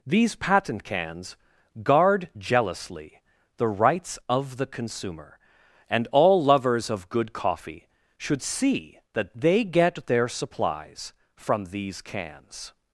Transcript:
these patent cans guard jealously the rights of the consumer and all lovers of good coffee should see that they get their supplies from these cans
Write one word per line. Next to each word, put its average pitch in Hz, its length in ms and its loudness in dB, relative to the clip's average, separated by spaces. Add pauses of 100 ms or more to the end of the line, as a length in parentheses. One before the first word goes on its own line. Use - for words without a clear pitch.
these 208 300 2
patent 170 480 0
cans 87 540 -6 (460)
guard 175 540 4
jealously 92 840 -2 (360)
the 120 100 0
rights 113 500 0 (120)
of 127 280 -2
the 131 80 -2
consumer 90 720 -10 (500)
and 117 220 0
all 175 300 6
lovers 131 480 4
of 104 200 -6
good 117 240 -2
coffee 85 540 -6 (300)
should 143 240 -4
see 95 580 -4 (160)
that 104 200 -2
they 170 300 0
get 170 420 0
their 120 220 2
supplies - 840 -6 (220)
from 107 320 -4
these 98 360 -8
cans 76 720 -14 (180)